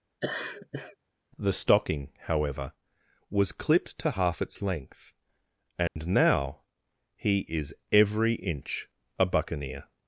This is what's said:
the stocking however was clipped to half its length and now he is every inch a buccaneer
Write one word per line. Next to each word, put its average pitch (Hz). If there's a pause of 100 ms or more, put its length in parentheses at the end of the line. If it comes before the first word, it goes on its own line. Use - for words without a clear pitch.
(1400)
the 98
stocking 78 (160)
however 71 (560)
was 101
clipped -
to 151
half 92
its -
length 87 (640)
and 80
now 92 (540)
he 101
is 76 (180)
every 107
inch - (300)
a 95
buccaneer 71 (180)